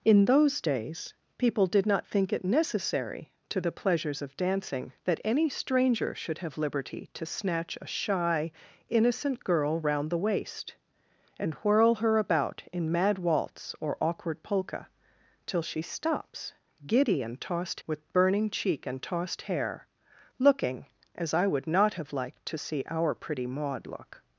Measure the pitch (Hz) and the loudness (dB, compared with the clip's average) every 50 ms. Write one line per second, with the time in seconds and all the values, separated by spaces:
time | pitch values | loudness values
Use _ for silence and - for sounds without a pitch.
0 | _ 233 214 202 196 202 254 294 302 285 - - - 160 139 120 110 127 165 - | _ 8 8 8 8 8 6 6 6 4 2 0 -2 -2 -2 0 -2 -6 -8 -10
1 | - - _ _ _ _ _ - 247 240 - 220 190 180 - 202 190 214 202 185 | -12 -14 _ _ _ _ _ 0 0 0 4 2 0 4 4 2 4 4 2 2
2 | - - - 202 196 185 196 - - 180 214 302 330 - - 190 - - - 135 | 0 0 0 0 2 2 -2 -2 0 2 2 2 2 0 -2 -4 -2 -2 -2 -2
3 | 123 107 60 - 156 _ _ _ _ _ - 190 160 170 156 - - 202 175 160 | -2 -4 -8 -10 -12 _ _ _ _ _ -4 -2 -2 -2 -4 0 0 0 0 2
4 | - 156 143 - 143 135 _ - 185 185 190 196 - - 143 127 131 - - _ | 0 -4 -4 -4 -8 -10 _ -4 -2 0 0 -2 -2 -4 -6 -6 -6 -8 -14 _
5 | _ - 165 - - 214 233 294 330 294 - - - - 262 254 254 262 240 - | _ 0 0 0 0 0 0 2 0 0 -2 -6 -4 0 2 2 4 4 2 2
6 | 147 - - - - - 156 - 180 156 - 151 151 147 143 143 131 - - - | 0 -4 -4 -6 -6 -6 -6 -4 -6 -6 -4 -2 -4 -2 -2 -4 -4 -4 -10 -10
7 | 175 - _ - 165 - - - - 185 170 165 165 - - - 151 - - - | -12 -12 _ -10 -8 -8 -6 -4 -4 -2 -2 -2 -4 -6 -10 -12 -10 -8 -8 -6
8 | - - 202 180 170 170 170 151 156 165 _ - - - - _ _ _ - 226 | -2 -2 0 0 2 0 0 0 -2 -4 _ -14 -20 -20 -20 _ _ _ 2 4
9 | 220 247 240 - - 285 262 - - - 175 156 143 147 160 165 156 147 147 147 | 4 4 2 0 -2 -4 -4 -2 0 0 2 2 2 0 0 0 0 0 0 0
10 | 147 156 175 170 180 220 208 139 - - - - - - - _ _ _ _ _ | 0 -2 -2 0 0 0 0 -2 -4 -6 -12 -12 -12 -14 -16 _ _ _ _ _
11 | _ _ _ _ _ _ _ - 160 160 156 - - 208 208 214 226 233 233 - | _ _ _ _ _ _ _ -4 -4 -4 -4 -2 2 4 6 6 6 4 4 2
12 | 220 226 220 220 208 - 175 151 127 98 - - - - - 180 165 160 165 170 | 0 2 2 2 2 2 2 2 2 0 -4 -8 -16 -8 -4 -4 0 0 2 2
13 | 185 202 208 202 175 175 160 135 - - _ - - - - - 160 151 - - | 2 2 0 0 0 2 2 2 0 -2 _ -16 -14 -14 -10 -6 -4 -4 -2 0
14 | - 165 170 - - 170 156 _ - - 208 196 185 - - - - _ _ _ | -2 -2 -2 -4 -6 -6 -6 _ -4 -2 -2 -2 -2 -2 -8 -10 -10 _ _ _
15 | _ _ _ _ _ _ _ _ _ - - 175 160 - - 156 165 - - - | _ _ _ _ _ _ _ _ _ -4 -2 -2 -2 -2 -6 -6 -6 -6 -10 -4
16 | - 320 311 - - _ - - - - _ _ _ _ _ _ 143 143 214 254 | -2 -2 -2 -2 -4 _ -14 -12 -12 -12 _ _ _ _ _ _ -4 2 2 2
17 | 277 247 185 143 117 113 120 - - - 185 170 180 180 - - - - 156 - | 4 4 2 0 -2 -4 -8 -10 -6 -4 -4 -4 -2 -4 -8 -10 -6 -6 -6 -6
18 | _ _ _ 185 185 185 196 208 220 208 - - - 202 160 - - 139 127 131 | _ _ _ 4 4 4 4 2 0 -2 -4 -2 0 0 0 0 -2 -6 -6 -6
19 | - - 180 170 180 180 - - - - 185 147 123 107 95 - - _ _ _ | -6 -4 -4 -4 -2 -4 -8 -10 -6 -4 -2 -2 -2 -2 -4 -8 -12 _ _ _
20 | _ _ - - - _ _ _ 254 277 277 277 - 123 131 - 143 _ _ _ | _ _ -20 -20 -20 _ _ _ 6 6 6 6 0 -2 -2 -4 -10 _ _ _
21 | _ _ _ - 175 156 - 170 196 202 156 135 - 160 160 185 208 214 - 175 | _ _ _ -6 -4 0 0 2 2 2 2 0 0 2 4 4 4 2 2 -4
22 | 147 - - 135 127 127 _ _ _ - - 147 - - 160 143 131 - 165 160 | -8 -4 -4 -4 -4 -4 _ _ _ -8 -8 -8 -6 -4 -4 -4 -4 -4 -2 0
23 | 165 156 - _ - - 151 131 123 123 127 143 151 143 135 110 - - - - | 0 0 -2 _ -6 -6 -4 -4 -4 -4 -4 -4 -4 -4 -4 -6 -8 -10 -12 -12
24 | - _ - - _ _ _ | -12 _ -20 -20 _ _ _